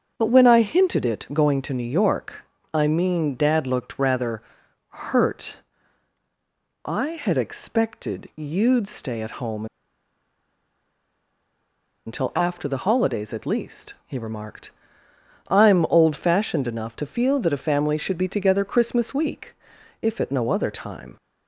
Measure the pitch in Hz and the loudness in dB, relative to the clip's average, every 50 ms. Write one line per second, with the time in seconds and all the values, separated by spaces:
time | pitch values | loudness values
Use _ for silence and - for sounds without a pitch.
0 | _ _ _ _ 226 220 233 262 254 247 233 233 220 202 - 349 392 339 - 147 | _ _ _ _ 0 6 6 8 8 10 8 6 4 4 4 4 4 4 2 0
1 | 101 120 107 - - - 147 151 151 147 143 135 131 - 135 123 120 120 127 175 | 0 0 -2 -4 -6 -4 0 2 2 4 2 0 -2 -2 -4 -4 -4 -2 0 2
2 | 220 175 110 - - - - - - _ _ _ _ _ - 156 151 151 156 165 | 2 2 0 -2 -4 -12 -18 -18 -20 _ _ _ _ _ 0 0 2 2 2 2
3 | 180 185 180 170 160 147 131 123 151 147 156 160 135 131 127 127 - - - - | 2 0 0 0 0 -2 0 0 0 2 2 0 0 0 -2 -2 -2 -6 -4 -2
4 | 139 135 131 120 127 117 117 110 _ - - _ _ _ _ _ _ _ - - | 0 0 2 0 0 -4 -4 -6 _ -20 -20 _ _ _ _ _ _ _ -18 -14
5 | - - - 254 175 113 - - - - - - _ _ _ _ _ _ _ _ | -10 0 2 2 2 2 0 -4 -10 -12 -12 -14 _ _ _ _ _ _ _ _
6 | _ _ _ _ _ _ _ _ _ _ _ _ _ _ _ _ _ - 160 196 | _ _ _ _ _ _ _ _ _ _ _ _ _ _ _ _ _ -6 -4 -4
7 | 254 311 339 320 - 220 156 131 113 - - - - - _ 226 226 220 - _ | -4 -4 -6 -4 -2 0 0 0 0 -2 -8 -14 -14 -4 _ -2 -2 -2 -4 _
8 | - 117 98 95 - - _ - 151 143 156 190 220 247 262 247 202 202 - - | -6 -6 -6 -6 -10 -16 _ -12 -10 -6 -2 0 2 2 2 2 0 -4 -10 -8
9 | - 135 120 113 110 110 - - 127 113 110 107 110 113 _ _ _ _ _ _ | -6 -6 -6 -6 -6 -8 -8 -6 -6 -4 -4 -4 -6 -8 _ _ _ _ _ _
10 | _ _ _ _ _ _ _ _ _ _ _ _ _ _ _ _ _ _ _ _ | _ _ _ _ _ _ _ _ _ _ _ _ _ _ _ _ _ _ _ _
11 | _ _ _ _ _ _ _ _ _ _ _ _ _ _ _ _ _ _ _ _ | _ _ _ _ _ _ _ _ _ _ _ _ _ _ _ _ _ _ _ _
12 | _ 113 - - 131 - - 160 175 180 180 - - 135 135 127 - 185 233 262 | _ -12 -6 -4 -4 -2 0 0 -2 -2 -4 -6 -6 -6 -4 -2 0 0 2 2
13 | 208 135 127 104 107 - - 110 - 143 202 247 - - - - - - - _ | 2 0 -2 -4 -6 -6 -8 -6 -4 -2 -2 -2 -4 -8 -14 -16 -16 -18 -18 _
14 | _ _ 143 123 113 110 110 107 107 107 - - - - _ _ _ _ _ _ | _ _ -8 -6 -6 -6 -6 -8 -8 -10 -12 -14 -18 -18 _ _ _ _ _ _
15 | _ _ _ _ _ _ _ _ _ - - 196 220 214 196 180 165 - - 170 | _ _ _ _ _ _ _ _ _ 2 4 6 6 6 6 4 2 4 4 6
16 | 160 160 147 - - 175 170 190 214 - - 147 127 120 113 113 110 113 - - | 6 4 2 0 0 2 2 2 0 -2 -2 -2 -2 -2 -4 -4 -8 -8 -6 -8
17 | 147 - - 233 240 262 285 277 202 170 147 131 - 160 143 143 151 151 151 151 | -8 -6 -2 -2 0 0 0 0 0 0 -2 -2 -2 0 0 0 0 0 -2 -2
18 | - - 185 165 185 180 - 208 185 196 190 196 202 - - 247 233 - - 240 | -2 -4 -2 -2 -2 -2 -2 0 0 2 2 2 -2 0 0 0 0 2 0 -2
19 | 226 - - 269 320 - - _ - - _ _ _ - - - - - _ _ | -2 0 -2 -2 -2 -2 -6 _ -16 -20 _ _ _ -20 -20 -20 -20 -20 _ _
20 | - 113 - - 135 - 139 131 117 117 160 208 - 107 - - - 104 98 - | -4 -4 -2 -2 -4 -2 0 -2 0 0 0 0 -2 -4 -6 -8 -10 -10 -10 -10
21 | - - - _ _ _ _ _ _ | -14 -16 -18 _ _ _ _ _ _